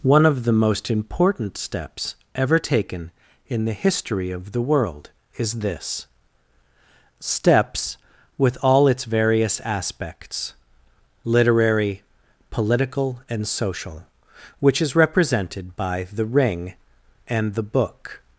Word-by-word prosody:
One 145 +3 +7
of 140 -6 +3
the 120 - +3
most 110 -2 +2
important 115 - 0
steps - - -6 0.2
ever 130 +5 +3
taken 95 - -1 0.4
in 110 -2 -2
the 110 - -1
history 105 - -1
of 90 +3 -10
the 120 - 0
world 120 - 0 0.3
is 115 0 -2
this 105 -3 -4 1.1
steps, - - +2 0.4
with 130 -2 +2
all 135 +2 +7
its 130 0 +2
various 110 -2 +2
aspects, - - -5 0.7
literary, 115 -4 +3 0.5
political, 130 +3 -1
and 110 -2 -4
social, 85 -5 -4 0.6
which 140 +1 +5
is 155 -4 -1
represented 125 - +2
by 90 -1 -4
The 110 +1 -1
Ring 110 -8 0 0.5
and 110 -3 -2
the 115 - -1
Book. 105 - -3
115 Hz, 115 wpm, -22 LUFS, 105-130 Hz, 1.1 s, One